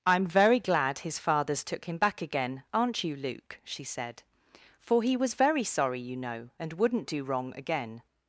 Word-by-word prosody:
"I'm 180 +1 +5
very 200 +7 +7
glad 150 - +1
his 165 -3 -5
fathers 150 -2 +1
took - - -7
him 170 -2 -6
back 205 0 +2
again, 135 -4 -3
aren't 235 -1 +1
you, 155 -5 -4
Luke?" 135 -3 -8
she 145 - -8
said. 120 -3 -8 0.6
"For 235 0 +3
he 255 +2 +2
was 255 -2 0
very 275 +1 +4
sorry, 130 - 0
you 125 +1 -8
know, 120 -1 -8
and 160 -1 -7
wouldn't 230 +5 +1
do 150 -3 -4
wrong 130 -1 -4
again." 135 -6 -5
155 Hz, 190 wpm, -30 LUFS, 130-205 Hz, 0.6 s, very